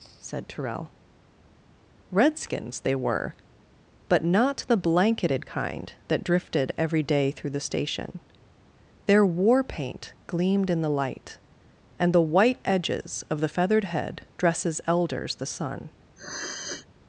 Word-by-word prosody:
said - - -8
Terrell. - - -7 1.2
Redskins 200 - +1
they 135 - +1
were, 130 -2 -2 0.7
but - - +4
not 225 +11 +2
the 240 -2 +5
blanketed 180 +5 +2
kind - - -6 0.2
that - - 0
drifted 175 -6 +1
every 160 -1 +1
day 140 -2 +2
through 145 0 -7
the 140 0 -3
station. 160 +4 -4 0.9
Their 205 +1 +7
war 205 +10 +4
paint - - -9
gleamed 190 +2 +1
in 170 -2 +1
the 155 -1 0
light, 140 -2 -4 0.6
and 175 0 +3
the 175 -1 +7
white 195 +11 +4
edges 190 -3 -1
of 155 0 -2
the 155 - +1
feathered 185 +7 +2
head 170 -4 -5
dresses 170 -2 +1
elders 170 0 0
the - - -7
sun. - - -6
175 Hz, 125 wpm, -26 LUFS, 155-195 Hz, 1.2 s, Their